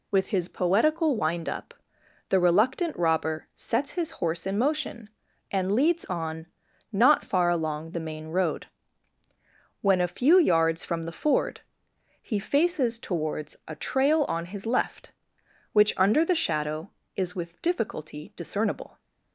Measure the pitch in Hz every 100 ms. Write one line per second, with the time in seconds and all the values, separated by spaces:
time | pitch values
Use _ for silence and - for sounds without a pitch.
0 | _ 196 - 190 170 - 180 190 302 311
1 | 320 226 160 170 160 - _ - _ _
2 | _ _ _ 190 175 175 254 - 339 -
3 | 170 160 160 156 _ - - - 277 -
4 | 330 - 170 170 190 196 269 294 - -
5 | 208 _ _ _ _ 196 185 214 302 330
6 | - 175 160 160 160 _ _ _ _ 196
7 | 247 302 - 185 175 170 156 151 160 165
8 | 160 156 156 175 175 139 - _ _ _
9 | _ _ _ _ _ _ _ _ 202 185
10 | 180 - 247 370 269 165 160 160 - 170
11 | 160 - 302 233 - - _ _ _ _
12 | _ _ - 202 - 277 339 - 240 226
13 | - 175 156 151 151 - - 156 - 262
14 | 277 320 285 165 175 196 220 240 - -
15 | - _ _ _ _ _ _ 208 208 -
16 | 196 262 330 339 - 156 151 156 180 _
17 | _ - 180 185 170 _ 339 349 214 165
18 | - 151 160 - 165 196 214 147 - _
19 | _ _ _